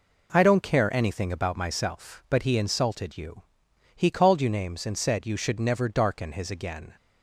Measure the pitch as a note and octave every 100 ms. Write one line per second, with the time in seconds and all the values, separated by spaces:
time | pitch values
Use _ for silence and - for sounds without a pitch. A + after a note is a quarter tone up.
0 | _ _ _ E3+ F#3+ G3 - D3 G#2 B2
1 | A2 - F#2 F2 F#2 F2+ F2 - G2+ -
2 | - - _ C3 C3 A#2 G#2 - C3+ -
3 | F2 - D#2+ - _ _ _ _ _ _
4 | F3 - F#3 F3+ B2+ G#2 F#2 E2+ A2+ G#2
5 | - G#2 A2 G#2 - A2 A#2 B2 B2 -
6 | G#2+ - D#2+ D2+ F2+ F#2 F#2 D#2+ D#2 -
7 | _ _